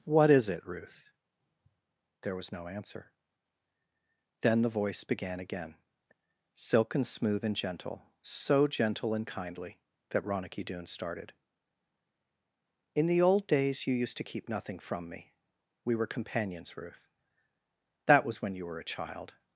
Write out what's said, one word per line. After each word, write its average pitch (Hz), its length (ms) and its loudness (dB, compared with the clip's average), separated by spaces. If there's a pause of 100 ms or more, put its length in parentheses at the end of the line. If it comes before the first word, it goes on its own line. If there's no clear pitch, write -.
What 151 260 8
is 123 180 8
it, 85 160 -6
Ruth?" - 460 -12 (1120)
There 98 120 -4
was 92 160 -8
no 85 160 -10
answer. 98 460 -10 (1300)
Then 113 220 4
the 110 160 0
voice 101 240 -2
began 92 360 -4
again, 90 360 -10 (800)
silken 123 480 2
smooth 104 400 0
and 107 120 0
gentle, 92 460 -6 (220)
so - 420 2
gentle 110 480 0
and 110 140 -4
kindly 90 520 -10 (300)
that 95 160 -2
Ronicky 98 380 -4
Doone 90 240 -8
started. 87 460 -8 (1600)
"In 151 100 4
the 175 160 4
old 190 240 6
days 139 400 2
you 131 80 2
used 120 240 0
to - 120 -8
keep - 200 -8
nothing 101 300 -6
from 87 280 -8
me; 87 260 -16 (520)
we 120 80 2
were 110 140 0
companions, 101 680 -4
Ruth. - 320 -14 (1000)
That 143 180 8
was 117 160 -4
when 98 140 -4
you 90 100 -6
were 82 140 -8
a - 140 -10
child. 87 420 -10 (200)